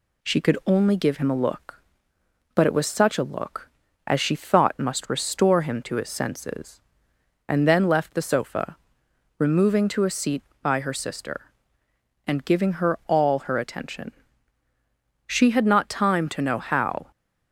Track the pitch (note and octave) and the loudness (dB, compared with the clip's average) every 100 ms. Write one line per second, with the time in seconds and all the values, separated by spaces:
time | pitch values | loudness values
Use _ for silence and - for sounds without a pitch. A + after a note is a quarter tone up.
0 | _ _ - E3 - - - F#3+ G3+ G3+ | _ _ -4 0 0 0 2 2 4 2
1 | D3 C#3+ C#3 C3 B2 - - - _ _ | 0 0 -2 0 -2 -4 -16 -20 _ _
2 | _ _ _ _ _ - D#3 D3+ D3+ - | _ _ _ _ _ 2 2 2 -2 2
3 | G#3+ - C#3 - - - - _ _ _ | 2 2 -6 -6 -10 -12 -20 _ _ _
4 | - C#3 - D3+ - F#3 B2+ - C3+ - | -4 -2 0 -4 2 4 4 0 -6 -6
5 | - C3 - - F#3+ F3+ D#3 A#2+ - A#2+ | -6 -6 -6 0 4 4 0 -6 -4 -6
6 | - - B2+ - - - - - _ _ | -6 -6 -6 -6 -10 -12 -14 -20 _ _
7 | _ _ _ _ - C#3+ D3 E3+ F#3+ D#3 | _ _ _ _ -2 2 4 4 4 0
8 | - - - C3+ - - - - _ _ | 0 -8 -2 -2 -2 -6 -8 -12 _ _
9 | _ _ _ _ D3+ D#3+ G3+ G#3 G#3 G#3 | _ _ _ _ 2 4 2 2 0 0
10 | F#3+ - - C#3+ _ _ D3 C3+ C#3 C#3 | -2 -2 -4 -4 _ _ -2 -2 -4 -6
11 | - - - - _ _ _ _ _ _ | -8 -10 -12 -12 _ _ _ _ _ _
12 | _ _ - C#3+ - F3 F#3+ E3+ F3 - | _ _ -6 -6 0 0 0 0 -2 -2
13 | - D#3+ D3 C#3 - B2+ A#2+ - - - | 0 2 2 0 -2 -4 -4 -10 -12 -12
14 | - _ _ _ _ _ _ _ _ _ | -14 _ _ _ _ _ _ _ _ _
15 | _ _ - - B3 A#3 G#3+ G#3 - - | _ _ -8 2 4 4 4 2 2 -2
16 | G3+ F#3 D#3 - C3+ A#2+ - C#3+ A2+ - | 0 0 -2 -2 -2 -2 -2 -2 0 -4
17 | - _ _ _ _ | -12 _ _ _ _